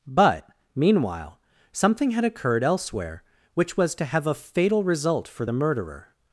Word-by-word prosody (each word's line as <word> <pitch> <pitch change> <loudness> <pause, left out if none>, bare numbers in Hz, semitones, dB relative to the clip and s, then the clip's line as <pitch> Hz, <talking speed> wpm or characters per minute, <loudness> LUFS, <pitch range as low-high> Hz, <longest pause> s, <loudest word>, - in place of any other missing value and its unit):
But, 135 - +4 0.3
meanwhile, 125 - +1 0.3
something 225 +7 +2
had 235 0 0
occurred 130 - 0
elsewhere 135 - -2 0.3
which 175 0 0
was 175 -4 +2
to 165 - -3
have 160 0 -1
a 155 - +2
fatal 180 +8 0
result 165 -3 0
for 120 - -7
the 115 0 -3
murderer. 115 - -3
155 Hz, 150 wpm, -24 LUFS, 120-185 Hz, 0.3 s, But